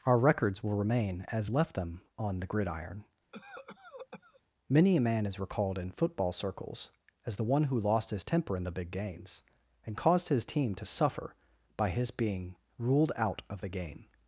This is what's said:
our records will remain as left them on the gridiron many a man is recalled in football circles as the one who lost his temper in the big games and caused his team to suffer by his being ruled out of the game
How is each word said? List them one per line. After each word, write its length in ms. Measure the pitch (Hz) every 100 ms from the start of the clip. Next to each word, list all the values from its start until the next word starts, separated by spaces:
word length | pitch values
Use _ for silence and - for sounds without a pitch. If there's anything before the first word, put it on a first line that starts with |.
our 120 | - 123
records 460 | 135 - 107 95
will 120 | 107
remain 500 | 104 104 120 101 90 98
as 200 | 113 101
left 260 | 123 165
them 280 | - 85 85 _ -
on 220 | 107 92
the 80 | 90
gridiron 560 | 107 95 82 - 101 - _ _ - 807 784 - - 719 554 - - _ _ _ _ _
many 300 | 139 190 170
a 40 |
man 240 | 117 113 104
is 140 | 95
recalled 380 | 98 - 98 92
in 140 | 90
football 420 | - 165 - 92
circles 580 | - 98 - - - - _ _ _ -
as 120 | 98
the 60 |
one 200 | 110 143
who 160 | 143 127
lost 300 | 104 110 -
his 160 | 101 -
temper 320 | 170 - 92
in 60 |
the 80 | 90
big 200 | 90 87
games 500 | 92 104 85 101 - _ _ _ _ -
and 100 | 104
caused 320 | 160 180 -
his 160 | 131
team 320 | - 151 127 95
to 100 | 98
suffer 480 | - 147 - - - _ _ _ -
by 120 | 104
his 220 | 90 120
being 460 | - 110 95 90 92 _ -
ruled 360 | 117 143 156 -
out 260 | 110 - -
of 120 | 98
the 80 | 98
game 360 | 90 85 80 - _